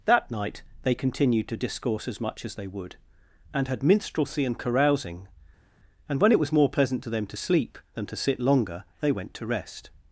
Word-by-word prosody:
That 240 - +5
night 105 -2 -5 0.2
they 125 -1 +2
continued 125 -4 +1
to 115 - -4
discourse 120 -2 -3
as 120 -1 -6
much 110 +1 -5
as 105 - -7
they 100 -2 -8
would, 95 -1 -9 0.6
and 135 -1 0
had 130 +1 -4
minstrelsy 155 -6 +2
and 120 -2 -2
carousing; 125 -8 +1 0.8
and 140 - -1
when 215 - +7
it - - +7
was 155 -1 -1
more 150 -3 +6
pleasant 130 -3 +1
to 115 - -8
them 110 -2 -2
to - - -12
sleep - - 0 0.2
than - - -5
to - - -9
sit 135 -2 0
longer, 115 -9 +2 0.2
they 150 -1 +3
went 100 -9 -5
to - - -8
rest. - - -5
125 Hz, 200 wpm, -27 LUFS, 110-140 Hz, 0.8 s, when